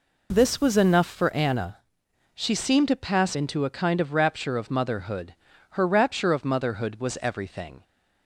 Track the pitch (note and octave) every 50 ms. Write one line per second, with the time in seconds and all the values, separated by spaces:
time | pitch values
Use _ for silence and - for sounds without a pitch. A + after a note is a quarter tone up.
0 | _ _ _ _ _ _ F#3 G3+ B3+ B3 - - C#4+ C4+ G3+ G#3 G3 F#3 F3 F3
1 | F3 - - - F3+ D#3+ - D3 D3+ C#3+ C3 A#2+ F2+ E2+ - _ _ _ _ _
2 | _ _ _ _ _ _ _ - - - A3 - - - C4 C#4+ D4 C4+ C4+ -
3 | - - G3 F#3 F#3+ F#3 - C#3+ D3 C3+ - D3+ C#3 C3+ - - F#3 E3+ E3+ F3
4 | E3 C#3 D3 D#3 D#3 D#3 - - - D3+ B2+ A#2+ A2+ - C3 C3 B2+ B2 A2+ G2+
5 | F2+ G#2 G#2+ F#2 F2 F2+ - _ _ _ _ _ _ _ - - F#3 F3 F#3+ G#3
6 | A#3+ C4 - - - F3+ D#3 C#3 - C3+ C3+ C3 C3 B2 G#2+ F#2 A#2 G#2+ G#2 G#2+
7 | B2+ B2+ - - - B2 G#2+ G#2+ G2 F#2 - G2 F2 D2+ C2+ C2 _ _ _ _
8 | _ _ _ _ _